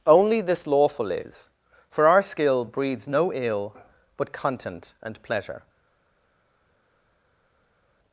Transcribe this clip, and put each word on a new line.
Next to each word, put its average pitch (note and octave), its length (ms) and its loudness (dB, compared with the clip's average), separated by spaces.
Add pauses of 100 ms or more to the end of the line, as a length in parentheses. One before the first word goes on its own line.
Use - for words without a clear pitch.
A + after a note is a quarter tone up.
Only G#3 340 6
this F3 240 -2
Lawful C#3+ 460 0
is; - 400 -10 (400)
For D3+ 160 2
our F#3 160 6
skill C3+ 420 -2
Breeds B2+ 420 -6
no D3+ 280 -2
ill, G#2+ 420 -4 (400)
But - 160 -6
content G#2+ 640 -8 (100)
and A2 200 -12
pleasure. G2+ 400 -8 (2500)